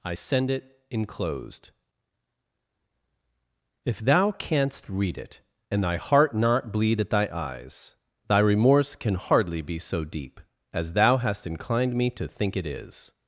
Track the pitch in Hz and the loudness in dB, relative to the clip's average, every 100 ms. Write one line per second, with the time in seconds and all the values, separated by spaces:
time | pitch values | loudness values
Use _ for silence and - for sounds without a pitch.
0 | 90 87 - 131 131 131 - _ _ 113 | -6 -6 -2 -2 0 -4 -6 _ _ -4
1 | 110 - 90 69 57 - - _ _ _ | -4 -2 -4 -4 -8 -16 -20 _ _ _
2 | _ _ _ _ _ _ _ _ _ _ | _ _ _ _ _ _ _ _ _ _
3 | _ _ _ _ _ _ _ _ 123 110 | _ _ _ _ _ _ _ _ -6 -2
4 | 107 160 202 202 - 151 139 - - 95 | 2 2 2 -2 -2 0 0 -4 -6 -2
5 | 98 76 - - _ _ _ 104 92 85 | -2 -2 -12 -16 _ _ _ 0 0 -2
6 | - 143 151 107 117 123 117 107 110 110 | 4 4 4 2 2 2 0 0 0 0
7 | 101 104 104 85 73 64 64 - - _ | 0 0 0 -4 -6 -8 -14 -16 -18 _
8 | _ _ _ 101 104 104 120 143 139 - | _ _ _ 4 4 6 6 4 2 -4
9 | 113 92 - 139 90 82 76 82 - 87 | -2 -2 2 2 2 -4 -4 -8 -4 -4
10 | 78 80 65 - - _ _ 85 82 92 | -2 -6 -10 -16 -20 _ _ -6 -2 4
11 | 110 127 113 101 - 82 - 117 127 120 | 4 4 0 -4 -6 -8 -2 0 0 0
12 | 123 - 80 - 101 95 80 62 53 - | -2 -2 -8 -2 -2 0 -4 -8 -10 -14
13 | - _ | -16 _